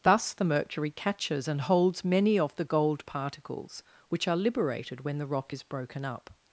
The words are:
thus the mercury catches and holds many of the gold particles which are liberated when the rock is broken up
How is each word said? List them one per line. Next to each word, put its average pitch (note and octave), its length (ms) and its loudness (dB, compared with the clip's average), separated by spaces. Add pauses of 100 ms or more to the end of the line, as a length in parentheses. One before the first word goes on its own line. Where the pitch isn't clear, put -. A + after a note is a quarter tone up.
thus G3 300 4
the - 100 -2
mercury D3+ 480 0
catches D3 560 -4
and D3 140 -2
holds F3 420 4
many G3 360 4
of D3 160 0
the E3+ 100 -2
gold D3+ 400 0
particles - 800 -8 (260)
which - 180 -2
are E3+ 80 2
liberated D#3 680 -2
when D3 160 -2
the D3 80 -4
rock C3+ 260 -2
is C3+ 120 -8
broken C#3 420 -8
up B2 260 -10 (220)